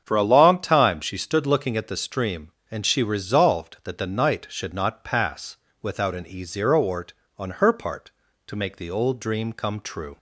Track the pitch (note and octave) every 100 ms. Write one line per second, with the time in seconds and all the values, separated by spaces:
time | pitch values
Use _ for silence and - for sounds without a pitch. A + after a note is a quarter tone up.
0 | - G#2+ G#2 C3 E3 F#3 - D#3 A#2 D#2
1 | - G2 - D#3+ C#3 C#3 C3+ A2 G#2+ F#2
2 | - - A2+ E2+ D2+ _ _ A2 G2+ -
3 | A2 G#2 F#2 C3+ F3 E2+ - - - F2+
4 | F#2+ G2+ D3 G#2 - - F#2 F2+ G2+ -
5 | - A#2+ F#2 C#2+ - - _ _ G#2+ -
6 | G2 F2+ D#2+ F#2+ F2+ G2 A2 D#3 G#2 F2+
7 | F2 _ _ - F#2+ - G#3+ A3+ E2+ D2+
8 | - _ _ _ - G#2 G2 - E2+ G2
9 | B2 B2 A2 A2 A2+ A2 G#2+ G#2 - -
10 | D2 C#2